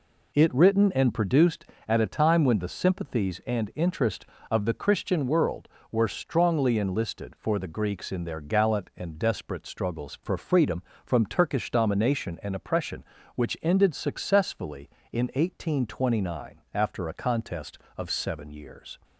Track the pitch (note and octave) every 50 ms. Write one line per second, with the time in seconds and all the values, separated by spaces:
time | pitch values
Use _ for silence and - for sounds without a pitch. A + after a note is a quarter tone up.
0 | _ _ _ _ _ _ _ D3 D#3 D#3+ - B2+ E3 G3 F#3+ G3 G3+ G3+ - C3
1 | C3+ B2+ - - G#2+ F2+ B2 C#3+ E3+ F3+ - - - - - _ - - A2 A2+
2 | A2+ - - - D3+ D#3+ E3 E3+ D3+ C3 A#2 G2 F2+ F2+ - - - F3+ F#3 -
3 | - - - A#2 G2+ F#2+ F2 - _ - B2 A#2 A2 G2+ - C3+ E3 F3+ - -
4 | C3+ G#2+ - - - _ - - - - A2+ A2 G#2 A2+ A2 _ - - G#3 G3
5 | - - F#3 D#3+ C#3 B2 D3 E3 C#3+ F2 B1 A1 - - _ - _ _ - A2
6 | A2+ G#2 - - - _ - E3 F3 F3 E3 D#3 C3+ B2+ A#2+ G#2+ G2+ F#2+ F#2 G#2+
7 | A2+ - - - D#2+ - - _ - A2+ G#2+ G2 F2 E2+ D#2+ A2 G#2+ G#2 G2+ F#2
8 | - - G2 F2+ E2+ E2+ D#2+ D#2+ D2 D2+ G#2+ G#2+ A2 A2 G#2+ G#2 G2 - _ -
9 | F2+ E2+ D#2+ D#2 A2+ A2+ G#2+ - - - F#2+ F2 _ - - - G#2 F2+ E2+ D#2+
10 | D2 C#2 - - _ - G2 F2+ - - F3+ F3+ D#3 G2+ E2+ F2 - _ - -
11 | _ - C3 A#2+ A2 - - - F3 - - A#2+ - - - A#2 A2+ G#2+ G2+ G2
12 | G#2+ B2+ C#3+ - - - E2 - - G2+ F#2+ F#2+ _ - E3 E3+ - - D#2+ -
13 | - _ - - - - _ - A#2+ A2+ - - - E3 F#3 G3 G3 F#3 - -
14 | - D3 - - - - G3 G3+ F#3+ - - _ F#2 D#2 C#2+ C#2 C#2 - _ _
15 | _ _ - A#2 B2 B2 - B2+ D#3+ F#3 _ _ - E3 D3+ C#3 B2 - - -
16 | C3+ B2 A#2 A2 F#2+ F2+ E2+ D2+ - - - - _ _ - G#2 G#2+ - - -
17 | F2+ D#2+ D#2+ - - C3 A#2+ A2+ - - F2 E2 - - - - - _ _ -
18 | F#2 F2+ - - - G2 E2 D2+ D2 D2+ D2 D2+ D2 C2 B1+ A#1+ - - - _
19 | _ _ _